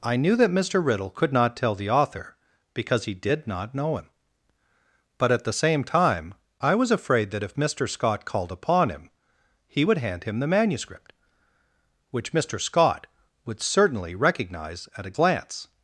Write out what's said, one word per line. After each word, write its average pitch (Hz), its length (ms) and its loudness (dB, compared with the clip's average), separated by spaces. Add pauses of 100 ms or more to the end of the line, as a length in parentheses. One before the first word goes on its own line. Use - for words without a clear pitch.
I 120 120 0
knew 156 220 2
that 233 120 6
Mister 185 320 0
Riddle 101 300 0
could - 200 0
not 120 240 4
tell 110 200 0
the 98 160 -2
author, - 440 0 (380)
because 123 320 -2
he 110 80 -6
did 135 320 -2
not 104 300 -6
know 143 220 -2
him; 82 140 -10 (1080)
but 123 140 2
at 120 120 2
the 113 80 -2
same 156 320 0
time 98 520 0 (260)
I 147 120 2
was 233 160 0
afraid 117 420 2
that 104 120 -4
if 98 140 -8
Mister 143 280 -2
Scott 107 380 -2
called 92 280 -4
upon 170 360 2
him 76 220 -10 (580)
he 143 160 0
would 180 160 2
hand 95 260 -4
him 110 140 -4
the 135 80 -2
manuscript, 190 680 -2 (1000)
which 117 200 -4
Mister 147 280 -2
Scott - 480 2 (360)
would 110 160 -8
certainly 113 540 0
recognize 90 840 -4
at 95 120 -12
a 92 80 -12
glance. - 560 -2 (140)